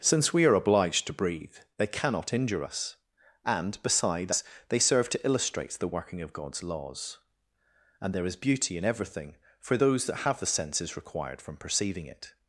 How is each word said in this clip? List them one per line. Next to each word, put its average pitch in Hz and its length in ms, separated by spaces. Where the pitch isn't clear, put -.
Since 156 300
we 170 120
are 127 100
obliged 95 520
to 82 60
breathe, 85 440
they 104 80
cannot - 480
injure 113 300
us; - 340
and, 98 380
besides, 92 640
they 120 100
serve 123 300
to - 180
illustrate 123 460
the - 160
working 87 320
of 80 120
God's 71 300
laws, 76 560
and 95 140
there 90 100
is 90 120
beauty 131 400
in 85 80
everything 95 500
for - 180
those 131 300
that - 120
have 135 220
the 95 60
senses 80 520
required 67 440
from - 160
perceiving 87 520
it. - 280